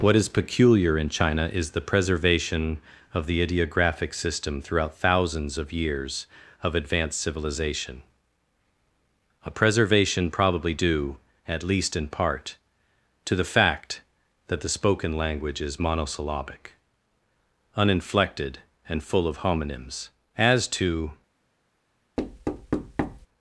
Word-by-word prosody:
What 105 +1 +6
is 110 -3 +5
peculiar 105 -11 +5
in 75 -1 -1
China 80 +1 +1
is 85 -3 -2
the - - -5
preservation 85 -4 +2 0.3
of 90 -4 -3
the 85 -1 0
ideographic 85 -3 +1
system 75 -2 -3
throughout 80 +2 -2
thousands 80 -4 +1
of 75 -2 -7
years 70 -5 -3 0.4
of - - -1
advanced 80 -3 0
civilization 75 -4 -4 1.4
a - - -10
preservation 105 -5 +4
probably 85 -2 +1
due, 75 -4 0 0.3
at 80 -1 -4
least 95 +1 0
in 75 - -3
part, - - -3 0.7
to - - 0
the - - +1
fact - - +3 0.5
that - - -2
the - - -7
spoken 90 -6 0
language 75 -2 -3
is 70 0 -6
monosyllabic, 75 -3 -4 1.0
uninflected 90 -9 +1 0.3
and 80 -1 -3
full 90 0 +1
of 80 - -4
homonyms. 70 -8 -4 0.3
As 120 -2 +5
to 80 -4 -2
80 Hz, 110 wpm, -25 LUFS, 75-90 Hz, 1.4 s, What